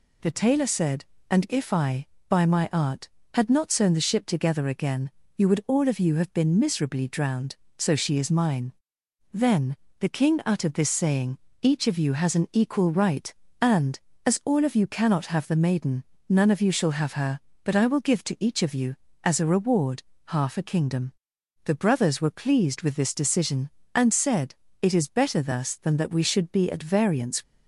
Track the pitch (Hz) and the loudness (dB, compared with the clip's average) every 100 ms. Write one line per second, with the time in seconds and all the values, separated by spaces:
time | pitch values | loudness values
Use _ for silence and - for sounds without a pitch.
0 | _ _ 170 - 220 294 269 - 156 135 | _ _ -6 0 0 2 0 -2 -2 -2
1 | - - - 185 185 254 - 180 139 131 | -8 -20 0 0 0 -4 -2 -2 0 -4
2 | 147 - _ 185 170 170 165 170 143 131 | -8 -20 _ 0 2 2 0 -2 -2 -4
3 | - - - - 226 277 311 - 202 160 | -14 -20 -4 -2 2 0 0 0 2 2
4 | - 214 - 165 165 156 139 131 147 131 | 0 -4 -2 -2 0 0 -4 -2 -4 -4
5 | 135 - - - 190 202 - 269 269 208 | -6 -10 -18 0 2 2 0 0 0 0
6 | 180 156 175 175 160 180 302 - 139 131 | 0 0 -2 0 2 2 0 -2 -4 -4
7 | 131 - 139 131 135 - - - - 143 | -6 -4 -4 -4 -8 -12 -20 -6 -2 0
8 | - 143 135 165 165 131 127 _ _ _ | 0 -2 0 0 0 -2 -6 _ _ _
9 | _ _ _ 196 247 185 131 139 - _ | _ _ _ -2 0 2 0 -6 -14 _
10 | 190 - 285 320 - 208 165 147 151 - | -6 0 2 2 0 -2 -2 -2 -2 0
11 | 165 139 127 135 - _ 254 285 - 170 | 0 0 -2 -8 -14 _ 0 2 0 0
12 | 147 135 175 170 165 220 220 - 175 160 | 0 0 0 0 0 0 0 2 2 2
13 | 202 135 - - - _ 247 196 139 135 | 0 0 -6 -18 -20 _ 2 2 2 -4
14 | _ - - 233 - 294 294 226 196 - | _ -4 -2 -2 0 0 2 0 -2 0
15 | 220 190 - 160 - 160 170 180 139 127 | 2 2 0 -4 0 2 2 0 -2 -4
16 | - - _ 190 208 196 202 170 165 151 | -8 -20 _ 4 4 2 0 0 -2 -2
17 | 151 143 135 139 - - - 202 240 285 | -4 -4 -4 -6 -10 -10 -2 2 2 2
18 | - 233 - 175 226 - 160 135 127 135 | 0 -2 -2 -4 -2 0 -2 -2 -4 -6
19 | - - 180 156 160 185 220 233 131 127 | -18 -6 -2 0 2 2 2 0 0 -4
20 | _ - - 160 139 - 175 185 135 127 | _ -20 -6 -2 -2 -4 -4 -2 -2 -2
21 | 127 _ _ _ _ _ - 151 196 277 | -6 _ _ _ _ _ -6 -2 0 2
22 | 180 135 156 - 254 277 165 - 156 143 | 2 2 -4 -2 0 2 2 0 -4 -2
23 | 135 - 143 190 156 135 135 - - - | -4 -2 -2 0 0 -2 -4 -12 -4 0
24 | 240 - 294 214 131 - - _ 190 180 | 2 2 0 -2 -2 -10 -20 _ 2 2
25 | 151 - 277 175 139 123 131 - 156 151 | 0 0 0 0 -2 -4 -6 -6 -2 0
26 | 156 165 160 202 165 196 180 170 156 196 | 0 -2 0 0 0 0 -2 -4 -2 0
27 | 220 143 120 - - _ | 2 0 -2 -6 -10 _